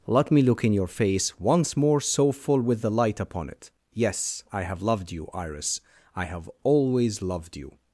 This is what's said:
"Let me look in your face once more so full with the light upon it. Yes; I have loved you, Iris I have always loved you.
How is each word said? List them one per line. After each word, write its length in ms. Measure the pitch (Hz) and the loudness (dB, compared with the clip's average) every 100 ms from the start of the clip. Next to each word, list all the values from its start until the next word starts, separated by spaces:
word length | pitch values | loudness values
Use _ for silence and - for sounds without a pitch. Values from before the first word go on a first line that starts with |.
| - | 2
"Let 240 | 120 147 | 2 4
me 100 | 151 | 4
look 220 | 127 117 | 4 4
in 100 | 113 | 2
your 140 | 101 90 | 2 -2
face 520 | - 104 95 - - | 0 0 2 -2 -2
once 380 | 98 170 151 - | 2 2 2 2
more 240 | 147 147 | 2 2
so 320 | - - 143 | 0 2 2
full 300 | 135 - 139 | 0 0 2
with 180 | 120 113 | 2 0
the 100 | 113 | 0
light 300 | 110 117 101 | 2 0 0
upon 300 | 95 90 76 | -6 -6 -8
it. 200 | - - _ _ | -12 -20 _ _
Yes; 520 | 110 113 - - - _ | -2 -2 0 -8 -8 _
I 120 | 101 | -6
have 180 | 90 90 | -6 -4
loved 320 | 101 110 90 | -2 -2 -4
you, 160 | 85 - | -10 -10
Iris 480 | 95 82 73 - - _ _ _ - | -8 -8 -8 -8 -8 _ _ _ -8
I 80 | |
have 260 | 90 90 82 - | -8 -8 -12 -4
always 560 | 131 147 131 127 120 104 | 2 4 4 2 0 0
loved 340 | 92 90 80 | -4 -6 -8
you. 220 | 76 67 _ _ | -14 -14 _ _